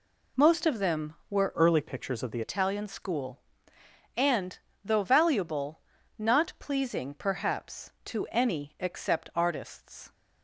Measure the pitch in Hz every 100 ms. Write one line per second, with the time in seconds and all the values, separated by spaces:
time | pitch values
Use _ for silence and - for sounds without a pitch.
0 | _ _ _ - 302 330 330 226 190 156
1 | 151 - _ 202 196 - 165 160 - 131
2 | - 120 117 117 110 202 190 202 208 -
3 | - 156 127 127 _ _ _ _ - _
4 | _ - 277 233 185 - _ _ 196 220
5 | 185 269 339 247 160 151 143 160 _ _
6 | _ - 214 262 330 - - 277 269 175
7 | 131 143 202 185 196 131 - - - _
8 | - 220 - 220 254 156 147 _ 185 -
9 | - 165 - 170 175 156 - - _ -
10 | - _ _ _